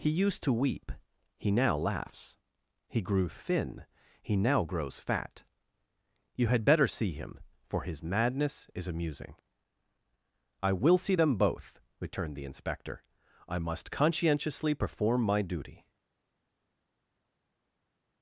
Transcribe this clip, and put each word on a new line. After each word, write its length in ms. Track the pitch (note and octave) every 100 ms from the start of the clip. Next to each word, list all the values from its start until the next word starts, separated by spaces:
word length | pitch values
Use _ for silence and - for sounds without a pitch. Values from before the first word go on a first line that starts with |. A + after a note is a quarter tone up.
He 80 | D3+
used 320 | D#3+ G3 -
to 80 | -
weep, 380 | A#2 C#3 - - - _ _ _ _
he 140 | G#2+
now 260 | G2+ B2+ D2+
laughs; 600 | F#2 G2+ - - - - _ _ _ _ _
he 140 | A#2+
grew 260 | F#2 G2 F2
thin, 560 | - - F3 D2 G#1+ - _ _ _
he 120 | -
now 280 | G2+ A2 C#3
grows 360 | E2 F2 C#2+ -
fat. 460 | - G#2+ - - _ _ _ _ _ _ _ _ _
You 120 | - A#2
had 160 | A#2+
better 240 | A2 D#3 B2+
see 240 | - G2+
him, 260 | D2 A#1 G1+ - _ _
for 140 | F#2+
his 200 | F2 D2+
madness 680 | E2 G2 A#2+ C3 C#3+ - -
is 140 | - F2
amusing." 480 | E2 E2 C#2+ - - _ _ _ _ _ _ _ _ _ _ _ _
"I 100 | G2
will 240 | F#2+ C3 F3+
see 200 | -
them 200 | F3+ D#3
both," 460 | G#2 G2 - - - _ _
returned 380 | E2+ - D#2+ C#2+
the 80 |
inspector; 580 | C#2 C2+ - D2 - G#1+ _ _ _ _ -
"I 100 | F2+
must 320 | E2 E2 -
conscientiously 840 | - D3+ E3 E3 D3 D3+ - D#3
perform 500 | D3 - - G#2+ B2
my 200 | G#2+ G#2
duty." 420 | F#2 F2 - - _ _ _ _ _ _ _ _ _ _ _ _ _ _ _ _ _ _ _ _ _ _ _ _